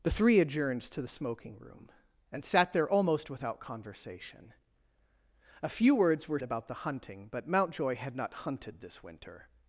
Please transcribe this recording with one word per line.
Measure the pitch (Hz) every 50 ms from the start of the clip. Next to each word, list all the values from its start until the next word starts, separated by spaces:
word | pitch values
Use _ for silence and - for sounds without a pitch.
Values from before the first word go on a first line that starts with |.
| -
The | 170
three | - - 214 240 233 196
adjourned | 165 143 135 156 147 135 127 120 -
to | - - 156
the | 127
smoking | 117 - - 147 123 117 - - 113 107 -
room, | - - - - - - - _ _ _ _ _ _ _
and | - 143 -
sat | - - 185 180 - -
there | 175 156 -
almost | 196 202 196 175 156 147 - -
without | 139 120 131 117 113 -
conversation. | - - 143 117 101 110 98 - - 113 92 87 - - - - 87 113 - _ _ _ _ _ _ _ _ _ _ _ _ _ _ _ _ _ _ - - -
A | - 151
few | - - 220 262 285
words | 240 190 170 160 147 -
were | - 151 139
about | 127 120 117 113 -
the | - -
hunting, | - - 160 139 127 - - 98 98 101 107
but | - 123 101
Mountjoy | 139 175 190 190 170 - - 151 131 127
had | 110 123 139 120
not | 131 120 - -
hunted | - - 147 139 123 - 110 104 90
this | - 87 - - -
winter. | 87 82 80 - 90 87 85 - _ _ _ _